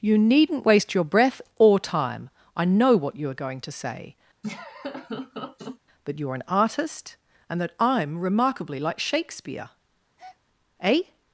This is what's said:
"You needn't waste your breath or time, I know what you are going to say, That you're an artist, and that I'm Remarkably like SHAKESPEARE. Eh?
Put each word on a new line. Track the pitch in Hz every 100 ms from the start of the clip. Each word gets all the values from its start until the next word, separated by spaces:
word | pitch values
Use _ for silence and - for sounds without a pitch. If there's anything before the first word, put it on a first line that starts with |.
"You | 208 214
needn't | 220 277 311 285
waste | 220 202 -
your | 196
breath | 156 202 254 - - _
or | 220 196
time, | - 165 127 113 123 _ _ -
I |
know | 175 196 262 220
what | 143
you | - 147
are |
going | 131 135 131
to | -
say, | - 127 113 - _ _ _ - - - - 277 269 - 226 262 220 262 _ 208 262 _ _
That | - 147
you're | 143
an | 131 -
artist, | 190 220 - 294 - - - _ _ _
and | 170
that | 170 -
I'm | 233 262 147 165
Remarkably | 180 208 254 247 147 135
like | 151 -
SHAKESPEARE. | - 302 330 - - 131 - _ _ _ _ _ 740 _ _ _ _ _
Eh? | 180 302 - _ _